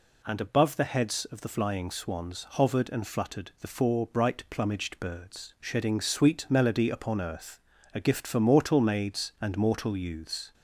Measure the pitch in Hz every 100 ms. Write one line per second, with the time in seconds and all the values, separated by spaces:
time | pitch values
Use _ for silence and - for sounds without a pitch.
0 | _ _ - 101 104 139 156 - - 135
1 | 113 - - 110 - - 104 95 90 -
2 | - 87 85 90 - - 135 131 120 117
3 | 104 - 98 - 95 _ - - 123 117
4 | 113 117 120 - - - 104 101 - -
5 | 92 85 90 - - _ - 123 110 107
6 | - - 147 160 - 131 123 113 117 -
7 | - 104 87 82 - - _ _ _ 107
8 | 139 131 - 123 110 147 - 151 110 104
9 | 101 - - _ 107 95 110 107 110 101
10 | 87 80 80 - - _